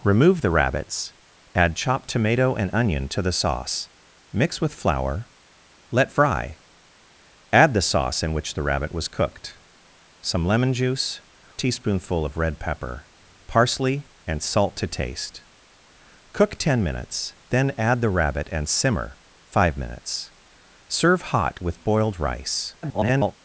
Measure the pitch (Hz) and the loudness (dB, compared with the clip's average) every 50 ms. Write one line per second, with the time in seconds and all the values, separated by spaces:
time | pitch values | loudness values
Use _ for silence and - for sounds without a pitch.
0 | - 104 101 110 143 180 190 170 - 95 80 80 69 65 - 73 - - - - | 4 4 6 8 6 6 6 4 2 2 4 4 2 2 0 -4 -6 -6 -8 -10
1 | - - - _ _ _ _ _ _ - - 90 87 85 82 - - 131 127 - | -10 -10 -14 _ _ _ _ _ _ -4 2 2 2 2 2 -2 -2 -2 -2 -2
2 | - - - 123 110 107 120 123 127 131 127 - 104 90 - 110 120 107 78 67 | -4 -4 -2 0 2 2 2 2 2 2 2 0 -2 0 0 2 2 2 2 0
3 | 67 69 - - 87 90 87 - - 85 67 60 64 - - - - - - _ | -2 -2 -4 -2 -2 -2 -2 0 0 -2 -2 -2 -6 -6 -8 -8 -8 -12 -18 _
4 | _ - _ - _ _ - - 139 170 - - 170 147 - - - 95 76 65 | _ -20 _ -20 _ _ 0 0 0 0 0 -4 -4 -4 -4 -2 -2 0 0 0
5 | 65 67 69 92 117 - _ _ _ _ _ _ _ _ - _ _ _ - 120 | -2 -2 -4 -4 -8 -12 _ _ _ _ _ _ _ _ -20 _ _ _ 0 0
6 | 131 - - - 147 143 98 62 58 71 78 - - _ - - _ _ _ _ | 0 2 2 2 2 2 2 -2 -4 -8 -12 -16 -20 _ -20 -20 _ _ _ _
7 | _ _ _ _ - - - _ - _ - 117 151 156 120 104 92 - - 82 | _ _ _ _ -20 -20 -20 _ -6 _ 6 6 6 6 4 0 0 2 0 0
8 | 67 64 - - - 80 80 76 - - - - 71 71 69 67 71 76 - 82 | 0 0 -2 -2 -2 -2 -2 -2 -4 -4 -6 -4 -2 0 0 -2 -2 -4 -4 -6
9 | 80 - - - 95 - - - - - - - - _ _ - _ - - _ | -6 -6 -2 -2 -2 -2 -2 -12 -18 -18 -20 -20 -20 _ _ -20 _ -20 -20 _
10 | _ _ _ - - - - 87 82 90 104 117 127 131 127 117 127 127 131 131 | _ _ _ -10 -8 -4 -2 0 2 2 2 2 2 2 0 0 0 -2 -2 -2
11 | - - - - - - - - - - - - - 127 117 - - 110 101 92 | -6 -8 -8 -12 -16 -20 -20 -20 -20 -16 -10 -4 -2 -2 -2 -2 -2 -2 -2 -2
12 | - - 92 82 78 71 73 82 82 80 76 - - 78 73 - - 64 60 60 | -2 -2 -2 -2 -2 -2 -2 -2 -2 -2 -2 -4 -6 -6 -6 -6 -6 -10 -10 -12
13 | - _ _ _ - - _ _ - - - 113 120 123 - - 135 131 135 143 | -14 _ _ _ -20 -20 _ _ -18 0 2 2 4 4 2 -2 -2 -2 -2 -2
14 | 143 - _ _ - - 78 76 - - - 107 101 - - - - - - - | -6 -12 _ _ -6 -4 -4 -4 -4 -2 0 0 0 0 -2 -6 -6 -6 -4 -6
15 | 71 62 69 - - - - - - - _ _ _ _ _ _ _ _ _ - | -6 -6 -6 -10 -12 -12 -14 -20 -20 -20 _ _ _ _ _ _ _ _ _ -20
16 | - - - - _ - - - 202 208 - - - 160 131 120 101 78 64 60 | -20 -20 -20 -20 _ -16 2 2 2 2 2 -2 0 2 2 2 2 0 -2 -4
17 | 60 - - - - - - _ _ _ - 127 135 139 - - 110 113 123 120 | -8 -8 -10 -10 -10 -10 -12 _ _ _ 0 2 2 0 0 0 0 2 2 2
18 | 117 107 92 87 80 71 67 73 76 - - 78 76 - - - - 135 113 71 | 2 0 2 2 2 2 0 -2 -4 -4 -4 -4 -2 -2 -2 0 0 0 0 0
19 | 57 57 - - _ _ _ _ _ _ - 110 95 85 71 69 64 58 57 - | -4 -6 -12 -20 _ _ _ _ _ _ 2 2 2 2 2 -2 -8 -8 -10 -12
20 | - - - - - - - _ _ _ _ _ _ _ - - _ _ - - | -10 -10 -10 -10 -10 -14 -20 _ _ _ _ _ _ _ -20 -20 _ _ -2 2
21 | - 170 185 170 - - - 117 87 64 - - 92 85 - - - 107 107 110 | 4 4 4 2 0 -2 0 0 0 0 -2 -4 -6 -6 -6 -4 -2 0 2 2
22 | 110 110 98 85 78 67 62 - 67 - - - - - - - - 147 - 98 | 2 0 -2 -2 -2 -2 -2 -4 -6 -6 -6 -6 -8 -10 -12 -10 -10 -6 -2 0
23 | 107 120 131 135 - 95 - _ | 2 2 2 2 2 -2 -2 _